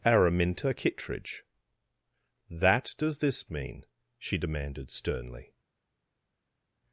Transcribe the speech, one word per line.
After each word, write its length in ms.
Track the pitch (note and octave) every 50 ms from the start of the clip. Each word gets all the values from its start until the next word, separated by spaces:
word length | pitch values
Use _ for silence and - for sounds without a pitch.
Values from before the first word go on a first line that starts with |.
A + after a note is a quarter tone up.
| -
"Araminta 680 | A#2 A#2+ G#2+ F#2 E2+ F2 F2+ F2 F2+ F2 - - C3+
Kittredge, 720 | - - - - - - - - - G1+ - - - - _ _ _ _ _ _ _ _ _ _ _ _ _ _ _ _ _ _ _ _ _ _
that 460 | F2 E2 F#2 F#2 G2+ B2+ - - - -
does 200 | D#3 D#3 D3 -
this 320 | D3 C#3+ C3 - - _
mean?" 340 | E2 D2 C2+ B1+ G#1+ B1+ - _ _ _ _ _ _ _
she 200 | - - G#2 E2
demanded 520 | D2+ D#2+ D#2 D2+ C#2+ C#2+ C#2 C2+ C2+ -
sternly. 640 | - - - F2 C#2+ B1 A#1+ B1 B1 A#1+ - _ _ _ _ _ _ _ _ _ _ _ _ _ _ _ _ _ _ _ _ _ _ _ _ _ _ _ _ _